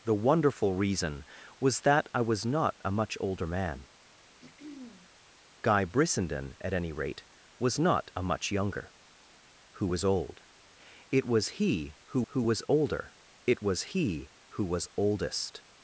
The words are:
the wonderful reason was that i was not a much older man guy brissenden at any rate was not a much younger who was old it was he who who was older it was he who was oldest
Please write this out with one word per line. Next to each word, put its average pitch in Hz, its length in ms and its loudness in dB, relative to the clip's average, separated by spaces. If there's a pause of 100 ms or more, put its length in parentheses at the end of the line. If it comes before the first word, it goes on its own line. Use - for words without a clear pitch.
the 113 120 2
wonderful 123 580 4
reason 90 520 0 (340)
was 131 220 2
that 143 320 4
i 123 80 0
was 113 240 0
not 131 380 0
a 98 80 -2
much 107 280 -2
older 95 280 -2
man 82 420 -4 (1700)
guy 101 240 2
brissenden 87 760 -2
at 92 120 -4
any 85 200 -2
rate 71 320 -6 (340)
was 123 200 0
not 151 360 2
a 95 80 -4
much 87 280 -2
younger 98 420 -2 (800)
who 104 140 -2
was 90 180 0
old 98 380 0 (720)
it 135 140 2
was 113 240 2
he 90 460 -2 (100)
who 127 200 0
who 131 160 -2
was 113 260 2
older 139 480 0 (300)
it 120 160 2
was 98 220 0 (100)
he 92 380 -2 (180)
who 107 160 -2
was 87 220 -2 (100)
oldest 101 640 -2 (220)